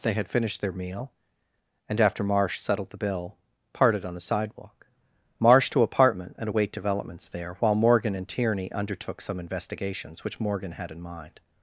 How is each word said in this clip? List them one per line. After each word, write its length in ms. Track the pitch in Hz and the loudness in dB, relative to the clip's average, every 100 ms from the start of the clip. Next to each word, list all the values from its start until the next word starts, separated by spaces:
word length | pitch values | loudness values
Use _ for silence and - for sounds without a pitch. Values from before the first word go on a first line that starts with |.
They 120 | 113 | 0
had 160 | 104 101 | -2 0
finished 320 | 123 113 - | 0 0 -2
their 100 | 101 | -4
meal, 400 | 90 90 95 131 _ _ _ _ _ _ _ _ | -4 -6 -8 -10 _ _ _ _ _ _ _ _
and 140 | 107 | 4
after 220 | 107 - | 4 4
Marsh 360 | 101 101 98 - | 0 2 2 0
settled 300 | - 104 98 | -2 -2 -4
the 80 | 98 | -6
bill, 400 | 101 92 87 - _ _ _ | -4 -4 -6 -14 _ _ _
parted 320 | - 127 104 | 2 4 4
on 120 | 92 | -4
the 120 | 87 - | -6 -2
sidewalk; 600 | 107 107 - - _ _ _ _ _ _ _ | 0 -2 -8 -20 _ _ _ _ _ _ _
Marsh 300 | 113 131 - | 8 8 6
to 140 | 139 | 2
apartment 500 | 113 - 131 98 90 - | 2 6 4 4 -10 -8
and 100 | 107 | -2
await 240 | 107 104 | 0 0
developments 560 | - 101 98 - 85 - | -2 -2 -2 -4 -12 -10
there, 280 | 87 87 | -10 -10
while 200 | 90 110 | 0 2
Morgan 400 | 107 113 120 110 | 4 6 4 4
and 140 | 95 92 | -4 -6
Tierney 420 | - 120 101 92 | -2 -2 -2 -4
undertook 500 | 104 101 95 - - | -4 -4 -6 -8 -8
some 200 | - 92 | -6 -6
investigations 840 | 87 90 - - 98 95 - 80 | -6 -6 -4 -4 -4 -6 -10 -10
which 160 | 104 - | -10 -4
Morgan 320 | 107 101 92 | -2 -2 -6
had 200 | - 85 | -8 -10
in 80 | 82 | -8
mind. 400 | 87 85 76 - _ _ | -10 -12 -14 -20 _ _